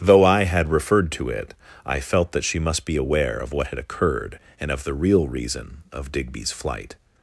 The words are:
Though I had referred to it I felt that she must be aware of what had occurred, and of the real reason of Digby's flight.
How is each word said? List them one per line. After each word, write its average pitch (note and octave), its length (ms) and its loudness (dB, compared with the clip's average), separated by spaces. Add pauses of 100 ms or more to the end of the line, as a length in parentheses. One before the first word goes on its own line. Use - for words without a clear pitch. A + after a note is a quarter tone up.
Though G2 200 10
I F#2+ 220 6
had E2+ 260 2
referred E2 420 2
to B1 160 -6
it G1+ 240 -8 (320)
I C2+ 140 -4
felt F2 320 0
that C#2+ 120 -2
she - 140 -4
must D#2+ 280 -2
be D#2+ 100 -4
aware C2+ 440 -2
of A#1+ 140 -8
what C#2+ 160 -2
had - 120 -8
occurred, A#1+ 600 -4 (200)
and D2 120 -6
of C2 140 -6
the C#2+ 80 -4
real E2+ 340 4
reason B1 640 -8
of C#2 200 -10
Digby's B1+ 400 -6
flight. G#1 440 -10 (280)